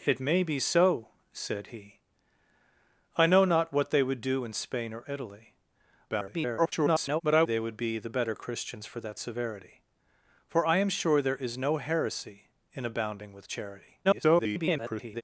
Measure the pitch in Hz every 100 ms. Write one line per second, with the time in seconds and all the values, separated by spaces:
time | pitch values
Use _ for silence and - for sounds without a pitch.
0 | - 120 131 180 165 143 - 170 185 139
1 | - _ _ - - 104 101 113 101 _
2 | _ _ _ _ _ _ _ _ _ _
3 | _ - 165 190 190 165 160 143 139 147
4 | 131 131 127 131 117 107 - 127 117 113
5 | 135 143 113 104 113 _ _ _ _ _
6 | _ 107 98 170 127 117 165 - 151 156
7 | - 156 151 156 165 113 113 110 117 113
8 | 113 123 113 107 - 117 - 110 - 120
9 | 107 104 - 117 120 104 92 - _ _
10 | _ _ _ _ _ - 160 180 202 -
11 | 170 151 135 131 127 120 135 156 127 165
12 | 120 - 113 101 _ _ _ - 120 113
13 | 107 104 104 98 - - 104 98 - _
14 | - - 156 170 107 131 160 156 120 110
15 | 117 107